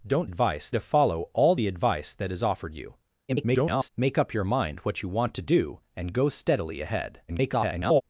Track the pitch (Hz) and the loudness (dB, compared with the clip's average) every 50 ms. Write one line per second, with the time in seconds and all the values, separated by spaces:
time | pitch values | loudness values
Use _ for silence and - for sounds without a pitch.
0 | - 101 127 156 151 104 87 87 123 104 80 73 - - - 110 - - - 147 | -2 0 0 0 0 -2 0 2 2 2 2 -2 -4 -2 -2 -4 -2 2 4 4
1 | 143 107 85 82 87 - _ - 131 165 185 156 110 98 92 82 127 117 92 76 | 4 4 2 -2 -4 -4 _ 4 4 6 6 4 0 -2 0 0 0 0 0 0
2 | 73 - - - 101 92 92 90 110 107 92 - - 80 78 76 57 52 - _ | -4 -6 -4 -4 -4 -4 -2 -2 0 -2 -2 -2 -6 -10 -10 -12 -14 -14 -16 _
3 | _ _ _ _ _ - 131 - - 117 131 127 143 170 - 170 - - _ - | _ _ _ _ _ -4 -4 -2 0 2 2 2 2 2 0 -2 -2 -4 _ -2
4 | 123 135 - - 131 - - 107 95 95 120 135 104 78 73 - - 104 98 - | -2 0 0 0 -2 0 -2 -2 0 0 0 0 0 -2 -4 -4 -6 -6 -4 -4
5 | - 90 92 110 120 113 - - 85 - 165 165 87 71 60 - _ _ _ 90 | -6 -4 -2 -2 -2 -2 -4 -8 -2 2 2 2 2 0 -6 -14 _ _ _ -8
6 | 90 90 92 123 135 147 - - - - 151 110 87 80 82 71 78 85 110 90 | -8 -4 0 0 0 0 0 0 0 0 0 0 0 -6 -6 -8 -6 -4 -4 -4
7 | 64 - - - _ - 85 87 131 131 - 120 110 95 82 87 87 104 165 139 | -4 -6 -10 -16 _ -8 -2 -2 -2 0 0 0 0 0 -2 -2 0 2 2 4
8 | - | 4